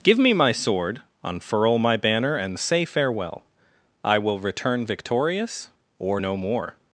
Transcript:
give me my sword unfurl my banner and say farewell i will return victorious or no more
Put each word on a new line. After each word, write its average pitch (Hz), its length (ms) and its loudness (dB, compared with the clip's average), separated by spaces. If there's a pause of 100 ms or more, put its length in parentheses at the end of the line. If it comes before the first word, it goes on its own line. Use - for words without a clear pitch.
give 220 140 6
me 254 160 6
my 147 180 6
sword 98 500 -2 (220)
unfurl 107 540 0
my 113 180 2
banner 113 400 0
and 95 240 -6
say 170 260 0
farewell 117 580 -4 (600)
i 107 140 4
will 104 220 0
return 120 460 -4
victorious 151 840 -4 (300)
or 98 200 -2
no 95 200 -2
more 95 400 -4 (200)